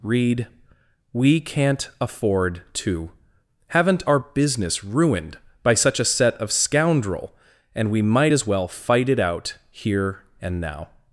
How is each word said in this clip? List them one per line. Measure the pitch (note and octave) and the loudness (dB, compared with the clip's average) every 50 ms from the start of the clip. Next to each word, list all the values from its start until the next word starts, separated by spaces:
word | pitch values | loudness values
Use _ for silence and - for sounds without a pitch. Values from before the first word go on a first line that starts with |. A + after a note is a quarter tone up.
Reed, | - G#2 A#2+ B2 B2 A#2+ A#2+ A2 - - _ _ - _ - _ _ _ _ _ _ _ - | -2 0 0 2 2 2 0 -2 -4 -8 _ _ -20 _ -20 _ _ _ _ _ _ _ -4
we | A#2+ B2+ C#3 D#3 D#3+ | 2 4 4 4 4
can't | E3 - - D3+ C#3 C#3 C#3 C#3 - - _ _ | 0 -4 -2 0 2 2 0 -2 -6 -14 _ _
afford | C3 A#2 - - - G#2+ G2 F#2+ F#2 F#2 F2 F2 - _ _ | -6 -6 -4 -2 0 0 2 2 0 0 -2 -6 -14 _ _
to | - - A2 F2+ E2 E2 E2 - _ _ _ _ _ _ _ _ _ _ | -6 -4 -2 -4 -4 -6 -10 -14 _ _ _ _ _ _ _ _ _ _
haven't | _ - E3 E3+ F#3+ F#3+ F3 - | _ 0 2 2 2 0 0 2
our | C#3+ D3 | 0 0
business | C#3 - - _ C3+ C#3+ D3 B2+ A#2+ F#2+ E2 - - - | 0 0 -2 _ 0 0 0 0 -2 -4 -4 -4 -6 -8
ruined | G2 G#2+ D3 E3+ D#3+ A2+ F2 D#2 D#2+ - - _ - _ _ _ | -4 0 2 2 2 2 0 -4 -8 -16 -18 _ -20 _ _ _
by | B2 A#2 | 2 2
such | - - C#3 - - | 4 2 0 0 0
a | A#2+ | -2
set | - - - B2+ A#2 - | -2 2 2 2 2 2
of | - A2+ G2 | -2 -6 -4
scoundrel, | - - - - - D3 D#3+ E3+ E3 C#3+ A2 G2 F2 - - - _ _ _ _ _ _ _ _ _ | -2 -2 -2 0 0 2 2 2 2 0 0 -2 -6 -6 -8 -14 _ _ _ _ _ _ _ _ _
and | A#2 A2 G#2+ | -4 -2 0
we | G#2+ A2 | 2 2
might | G#2 G#2+ A2 B2+ D3+ D#3 | 2 4 4 4 4 4
as | D3+ C3+ - | 2 2 2
well | G#2+ G2 F#2+ F#2 | 0 -2 -2 -2
fight | F2+ - - - - A#2+ B2 B2+ | -6 -8 -8 -2 0 2 2 2
it | C3 C3 | 2 0
out | A2+ F#2+ F2 E2+ E2+ - - - - _ _ | 0 0 -2 -2 -4 -8 -12 -14 -14 _ _
here | _ - - A2+ G2+ G2 G2 F#2+ F#2+ - _ _ _ _ | _ -6 -4 -2 0 0 -2 -2 -6 -8 _ _ _ _
and | F#2+ F#2 F2+ F2 | -8 -6 -6 -4
now. | E2 D#2 D2 D2 D#2 _ _ _ _ _ | -6 -6 -8 -10 -14 _ _ _ _ _